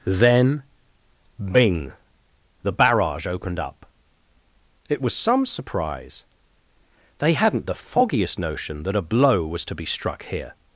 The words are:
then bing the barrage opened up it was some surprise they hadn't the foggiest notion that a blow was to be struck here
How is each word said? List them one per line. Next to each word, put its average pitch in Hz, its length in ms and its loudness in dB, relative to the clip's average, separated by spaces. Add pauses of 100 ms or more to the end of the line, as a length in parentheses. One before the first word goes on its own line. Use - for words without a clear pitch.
then 123 580 4 (760)
bing 92 520 2 (720)
the 101 80 0
barrage 98 540 2
opened 90 340 -6
up 71 260 -10 (1040)
it 143 120 -2
was 127 140 -2
some 262 300 2
surprise 76 800 -6 (960)
they 160 140 2
hadn't 143 320 0
the 92 100 -4
foggiest - 640 0
notion 78 440 -6
that 95 120 -4
a 101 60 2
blow 107 440 2
was 85 200 -6
to - 100 -10
be 80 100 -10
struck - 400 -6
here 73 300 -8 (200)